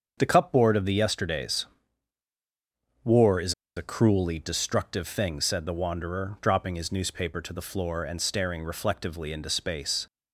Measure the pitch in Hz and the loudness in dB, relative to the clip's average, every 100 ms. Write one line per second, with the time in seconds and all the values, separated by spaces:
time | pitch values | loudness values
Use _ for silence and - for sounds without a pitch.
0 | _ _ 135 175 175 131 113 104 95 98 | _ _ 4 4 6 4 6 4 2 2
1 | 107 - 90 78 65 - - _ _ _ | 0 -2 -4 -4 -4 -6 -6 _ _ _
2 | _ _ _ _ _ _ _ _ _ _ | _ _ _ _ _ _ _ _ _ _
3 | 120 120 110 92 90 - _ - - - | 4 8 8 4 -2 -8 _ -12 -10 4
4 | 117 98 87 82 85 82 - 113 - 98 | 4 4 2 -4 -4 -6 0 -2 -2 -6
5 | 82 - 98 73 - 92 80 85 90 85 | -4 -4 -2 -2 -4 -4 -4 -4 -4 -4
6 | 85 90 95 104 113 95 95 85 85 95 | -4 -6 -6 -2 2 2 0 -6 -4 -4
7 | 90 - 87 87 82 90 - 98 87 82 | -4 -4 -6 -4 -8 -10 -6 -4 -4 -4
8 | 76 85 - 107 92 85 80 82 107 95 | -6 -4 -4 -2 -2 -4 -6 -4 -2 -2
9 | 92 82 76 78 76 - - 78 71 - | -6 -6 -8 -6 -6 -4 -4 -6 -4 -6
10 | - _ _ | -8 _ _